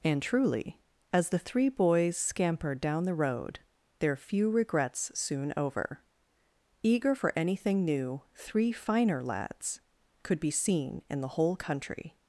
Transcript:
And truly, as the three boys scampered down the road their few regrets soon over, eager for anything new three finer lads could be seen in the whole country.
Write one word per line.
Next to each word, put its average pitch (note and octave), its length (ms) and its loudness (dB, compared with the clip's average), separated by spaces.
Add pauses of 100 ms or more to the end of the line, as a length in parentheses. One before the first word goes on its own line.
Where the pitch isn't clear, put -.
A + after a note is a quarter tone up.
And D3 180 2
truly, A#3+ 600 0 (320)
as F3+ 160 4
the F3+ 100 0
three C4 300 0
boys E3+ 480 4
scampered E3 600 -2
down D#3 260 0
the F#3 100 -2
road C3+ 440 -2 (400)
their D3 160 2
few G3+ 340 0
regrets G#3+ 640 0
soon C#3+ 440 -4
over, - 460 -4 (800)
eager A#3+ 320 4
for - 240 0
anything F#3+ 480 0
new C#3 380 0 (120)
three A3+ 380 0
finer G#3+ 500 0
lads - 580 -6 (420)
could F3+ 160 0
be D3+ 120 -2
seen D3+ 580 -2
in C#3+ 140 -2
the C3+ 60 -4
whole E3+ 280 0
country. - 640 -6 (120)